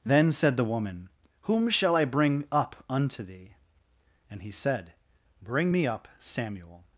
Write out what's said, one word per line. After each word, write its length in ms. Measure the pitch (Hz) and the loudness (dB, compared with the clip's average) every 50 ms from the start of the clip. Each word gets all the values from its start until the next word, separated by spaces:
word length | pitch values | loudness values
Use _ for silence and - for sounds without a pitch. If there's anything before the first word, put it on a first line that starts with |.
| _ | _
"Then 280 | 113 139 147 156 165 | 4 4 6 6 4
said 260 | 151 - - 147 127 | 2 4 2 2 2
the 60 | 123 120 | 2 0
woman, 460 | 107 113 117 107 98 90 87 90 - _ _ - _ _ _ | 0 -2 -2 -4 -4 -6 -10 -14 -18 _ _ -20 _ _ _
Whom 280 | _ - 220 226 226 233 | _ -2 0 0 2 2
shall 260 | 220 - 190 175 170 | 0 2 2 2 4
I 100 | 165 151 | 4 2
bring 400 | 127 131 147 151 147 143 143 143 - | 2 2 2 2 2 2 0 -2 0
up 320 | 147 147 135 - - - - - | 0 0 0 0 -8 -20 -8 -4
unto 340 | 131 135 143 131 - - 104 | 0 0 0 0 -2 -6 -12
thee? 280 | 92 95 92 92 95 - _ _ _ _ _ _ _ _ _ _ _ _ _ _ _ | -12 -14 -18 -20 -20 -20 _ _ _ _ _ _ _ _ _ _ _ _ _ _ _
And 120 | 104 101 | -14 -12
he 100 | 92 107 | -12 -8
said, 420 | 101 - - 139 135 107 87 85 _ _ _ _ _ _ _ _ _ _ | -6 -2 0 0 -2 -2 -6 -14 _ _ _ _ _ _ _ _ _ _
Bring 320 | 95 92 123 143 170 180 | -10 -4 -2 0 0 2
me 160 | 175 180 160 | 2 2 0
up 200 | 123 110 107 - - - _ | 0 -2 -4 -8 -18 -20 _
Samuel. 680 | - - - - 117 107 101 92 87 85 87 87 90 _ _ | -8 -6 -4 -4 -4 -4 -8 -10 -12 -16 -20 -20 -20 _ _